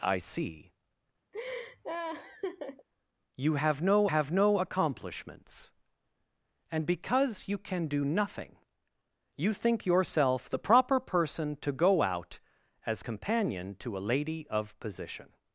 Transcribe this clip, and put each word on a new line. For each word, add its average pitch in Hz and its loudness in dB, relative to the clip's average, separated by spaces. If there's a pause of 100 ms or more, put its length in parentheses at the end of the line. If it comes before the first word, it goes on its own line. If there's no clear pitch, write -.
I 95 2
see. 82 -6 (2500)
You 147 0
have 143 2
no 202 2
have 151 0
no 202 4
accomplishments: - -4 (1000)
and 160 0
because 226 0
you 196 -2
can 175 -2
do 143 0
nothing 180 -2 (800)
you 185 2
think 233 0
yourself 160 2
the - -2
proper 254 6
person 156 -2
to - -2
go 165 4
out 90 -2 (480)
as 110 -2
companion 110 -2
to 104 -6
a - -2
lady 143 -2
of 107 -4
position.' 90 -8 (220)